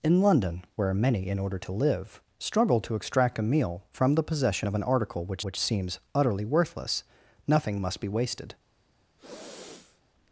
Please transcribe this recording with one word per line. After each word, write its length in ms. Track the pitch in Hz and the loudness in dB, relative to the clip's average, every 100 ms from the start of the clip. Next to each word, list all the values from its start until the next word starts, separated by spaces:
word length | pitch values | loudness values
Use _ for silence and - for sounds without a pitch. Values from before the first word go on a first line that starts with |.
In 160 | 156 180 | 4 4
London, 460 | 202 156 95 85 - | 6 4 2 -4 -10
where 160 | - 98 | -2 0
many, 320 | 98 123 107 92 | 2 2 0 -2
in 100 | 98 | -2
order 220 | 95 95 | -2 -4
to 120 | - | -6
live, 500 | 98 143 95 - - _ _ | 0 0 0 -6 -18 _ _
struggle 400 | - 208 226 117 | -2 0 4 2
to 140 | - | 2
extract 420 | 107 - 131 123 - | -4 0 2 2 2
a 60 | |
meal 400 | 107 151 98 87 _ | 0 0 0 -4 _
from 240 | - 131 | 0 2
the 80 | 151 | 2
possession 440 | 156 156 123 - | 0 0 0 2
of 100 | 104 | -2
an 80 | 104 | 0
article 420 | 110 127 101 90 | 2 0 0 -4
which 200 | 87 92 | -6 -6
which 200 | 98 - | -6 -6
seems 420 | - 104 92 - _ | -2 -2 -2 -8 _
utterly 300 | 143 139 98 | 0 2 0
worthless, 580 | 107 151 170 - 64 - _ _ _ _ - | 0 0 0 -4 -6 -6 _ _ _ _ 2
nothing 340 | 151 - 101 | 2 2 -2
must 200 | 92 - | -4 -4
be 80 | 101 | -4
wasted. 460 | 107 120 - 85 - _ _ _ _ _ _ - - - - - - - _ _ _ _ | -2 -2 -6 -12 -16 _ _ _ _ _ _ -18 -16 -16 -16 -18 -20 -20 _ _ _ _